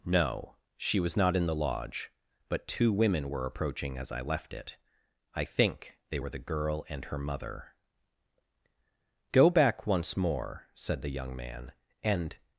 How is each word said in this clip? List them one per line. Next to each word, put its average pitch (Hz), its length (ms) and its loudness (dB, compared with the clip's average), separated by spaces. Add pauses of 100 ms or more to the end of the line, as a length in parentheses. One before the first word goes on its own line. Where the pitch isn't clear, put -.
"No, 80 500 0 (220)
she - 220 0
was 87 160 2
not 90 200 4
in 90 100 4
the 80 100 0
lodge, 60 560 -4 (380)
but - 180 -2
two 120 240 2
women 98 380 2
were 67 180 -4
approaching 69 520 -4
as 65 120 -4
I 62 120 -6
left 73 320 -4
it. - 240 -12 (560)
I 76 100 -2
think - 540 0 (120)
they 73 100 -2
were 69 120 -4
the 71 100 -6
girl 76 500 -2
and 71 160 -8
her 73 140 -6
mother." 65 560 -6 (1600)
"Go 139 180 8
back 147 380 4
once 92 300 0
more," 69 560 -2
said 76 280 -2
the 71 100 -4
young 65 260 -6
man, 60 340 -10 (320)
"and 87 340 -2 (220)